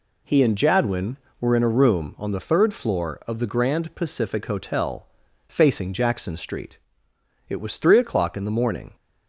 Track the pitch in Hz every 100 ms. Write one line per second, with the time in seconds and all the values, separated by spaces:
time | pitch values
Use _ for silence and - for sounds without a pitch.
0 | _ _ _ 143 120 104 143 185 120 92
1 | 98 135 _ _ 120 120 117 113 135 90
2 | 76 - 104 98 - 170 214 - 113 92
3 | 82 - - 113 117 120 123 156 160 -
4 | 165 - 110 107 - 101 - 135 78 58
5 | _ _ _ _ _ - 151 - 92 95
6 | 120 117 - 82 - 78 - _ _ _
7 | _ _ _ _ _ 101 107 - 160 220
8 | 240 101 87 104 101 110 120 80 53 _
9 | _ _